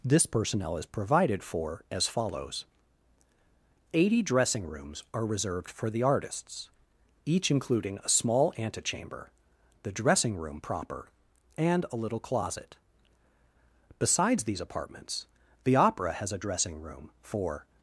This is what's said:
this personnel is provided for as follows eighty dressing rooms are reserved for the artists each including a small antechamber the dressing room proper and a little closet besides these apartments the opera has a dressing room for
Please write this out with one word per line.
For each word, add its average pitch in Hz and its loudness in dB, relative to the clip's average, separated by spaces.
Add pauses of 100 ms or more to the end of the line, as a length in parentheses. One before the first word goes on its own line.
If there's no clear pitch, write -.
this 139 6
personnel 95 0
is 76 -6
provided 113 2
for 80 -6
as 92 0
follows 80 -4 (1300)
eighty 208 4
dressing 123 2
rooms 76 -10 (100)
are 110 0
reserved 101 -2
for - -4
the 113 0
artists - -2 (520)
each 170 2
including 107 0
a - -6
small 127 4
antechamber - -6 (540)
the 104 -6
dressing 117 2
room 78 -6
proper 73 -8 (480)
and 175 2
a 123 -4
little 113 -4
closet - -4 (1200)
besides 180 4
these 98 -2
apartments - -8 (380)
the 131 6
opera 131 4
has - -6
a 104 -4
dressing 90 -4
room 76 -14 (100)
for 90 -4 (180)